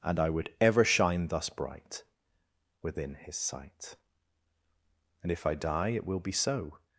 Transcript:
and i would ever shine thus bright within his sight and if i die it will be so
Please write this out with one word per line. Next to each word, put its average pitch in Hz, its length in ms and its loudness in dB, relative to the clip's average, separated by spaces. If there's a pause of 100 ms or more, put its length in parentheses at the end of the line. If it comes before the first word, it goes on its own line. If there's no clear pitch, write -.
and 85 160 0
i 80 100 2
would 80 300 -4
ever 113 240 8
shine 87 440 4
thus 80 220 -4
bright - 540 -8 (800)
within 73 320 -4
his 73 220 -14
sight - 600 -10 (1300)
and 87 80 -2
if - 160 -2
i 78 80 2
die 80 360 0
it 117 160 -4
will 95 140 -2
be 95 120 -4
so 95 480 -2 (200)